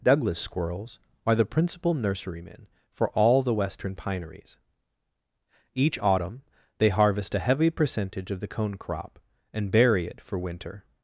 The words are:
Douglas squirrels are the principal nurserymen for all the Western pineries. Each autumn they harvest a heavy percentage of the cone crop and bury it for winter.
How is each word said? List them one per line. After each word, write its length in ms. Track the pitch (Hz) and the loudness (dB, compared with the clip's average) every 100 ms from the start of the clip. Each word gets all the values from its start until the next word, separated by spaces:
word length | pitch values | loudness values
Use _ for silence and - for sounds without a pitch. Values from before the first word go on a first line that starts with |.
Douglas 360 | 123 151 113 85 | 4 4 2 -2
squirrels 600 | - 90 85 87 117 - _ _ | -6 -4 -4 -6 -10 -18 _ _
are 100 | - | 0
the 100 | 113 | 2
principal 480 | 104 156 175 - 170 | 2 0 -2 -2 -2
nurserymen 720 | 156 104 95 - 85 87 87 104 _ _ | 0 -2 -2 -6 -10 -14 -18 -20 _ _
for 180 | _ 113 | _ 0
all 320 | 107 107 135 | 4 4 4
the 100 | 127 | 2
Western 420 | 107 98 - 98 | 0 -2 -4 -8
pineries. 640 | 95 - 95 80 85 - _ _ _ _ _ _ _ _ _ _ _ _ | -6 -4 -4 -6 -14 -20 _ _ _ _ _ _ _ _ _ _ _ _
Each 260 | - 147 - | 0 0 2
autumn 420 | 104 95 87 127 _ _ _ _ | 2 2 0 -10 _ _ _ _
they 100 | 107 | 2
harvest 460 | 95 107 101 - | 4 4 2 -2
a 40 | 95 | -2
heavy 300 | 101 139 165 | 0 2 0
percentage 640 | - 151 - 95 - 92 | 0 -2 -2 -4 -6 -8
of 80 | 95 | -8
the 80 | 98 | -6
cone 280 | - 107 | -4 -4
crop 440 | 98 - 80 - - _ _ _ | -4 -6 -6 -8 -16 _ _ _
and 180 | 110 101 | -6 2
bury 380 | 110 123 98 85 | 6 6 4 0
it 140 | - | -10
for 160 | - 95 | -8 -6
winter. 480 | 90 87 - 104 _ _ | -6 -8 -12 -14 _ _